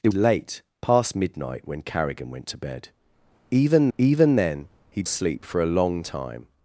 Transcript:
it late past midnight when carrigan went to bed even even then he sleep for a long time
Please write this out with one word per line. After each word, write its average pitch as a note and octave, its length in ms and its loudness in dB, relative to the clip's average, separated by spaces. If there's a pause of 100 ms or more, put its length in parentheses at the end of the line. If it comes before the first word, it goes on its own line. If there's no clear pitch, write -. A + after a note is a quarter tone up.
it A2+ 100 6
late G2+ 500 0 (180)
past A#2+ 340 2
midnight D2 520 -6
when D2+ 160 -8
carrigan C#2 480 -6
went C2 160 -14
to - 100 -12
bed B1+ 320 -12 (640)
even D3 480 4
even C#3+ 380 4
then D#2 340 0 (200)
he G2+ 180 -6
sleep E2 360 -4
for F2 180 -2
a E2 40 2
long F2 360 0
time A#1+ 460 -10 (160)